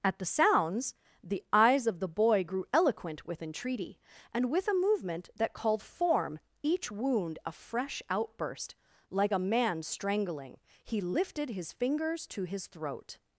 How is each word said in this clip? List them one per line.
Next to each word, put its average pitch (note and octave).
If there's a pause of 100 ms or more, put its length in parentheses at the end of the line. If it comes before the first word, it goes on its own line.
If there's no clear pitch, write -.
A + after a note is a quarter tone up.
At F#3+
the F#3+
sounds A#3+ (280)
the F3+ (100)
eyes A#3
of F#3+
the F#3
boy G#3
grew F#3
eloquent B3+
with E3+
entreaty, F#3+ (340)
and B3
with E4+
a F#4+
movement A3+
that -
called G#3+
form F3 (220)
each D#4+
wound G#3
a D#3+
fresh -
outburst, F3+ (340)
like G3
a F#3+
man F#3+
strangling, F3+ (240)
he A3
lifted C4
his F#3+
fingers D#4
to -
his F3+
throat. - (200)